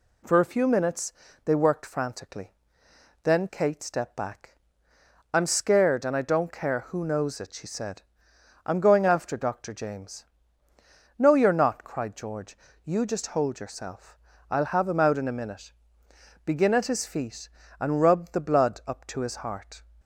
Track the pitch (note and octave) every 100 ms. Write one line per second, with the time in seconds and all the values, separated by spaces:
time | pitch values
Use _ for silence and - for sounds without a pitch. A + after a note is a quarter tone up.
0 | _ _ - F3 E3+ A#3+ B3+ A3+ E3+ E3+
1 | - _ - _ - D3+ D#3 D3 - -
2 | B2+ - - G#2 F#2+ _ _ _ _ _
3 | _ _ - E3 F#3+ - D3+ D#3 - -
4 | A#2+ - G2+ G#2 - _ _ _ _ _
5 | _ _ _ E3 E3+ - - G3+ F#3 B2+
6 | C3 C3+ C3 D#3+ E3+ - D3 B2+ - F3+
7 | E3 D3+ D3 - G2 - - - G#2+ F#2+
8 | _ _ _ _ _ _ - F3 G3+ G3+
9 | F#3+ F3 - B2+ B2 - - G#2+ G#2+ G2+
10 | G2 - _ _ _ _ _ _ _ _
11 | _ - C4+ D4 A3 E3 C3+ - - -
12 | A2+ - A2 G#2+ G2 - _ _ - F#3+
13 | A3+ A3 - D#3+ C#3+ A#2+ G2+ - G2+ F#2
14 | - _ _ _ _ C3+ D3 F#3 F#3+ E3
15 | D#3 C#3+ C3 A#2+ A2 G2 - _ _ _
16 | _ _ - _ - D3+ G3 A#3 - A#3+
17 | - D#3+ A#2+ - - _ - - C#3 D3
18 | E3 F3 E3+ F3+ D3+ D3 B2 - - B2+
19 | - C3+ B2 - A#2+ G2 - - - -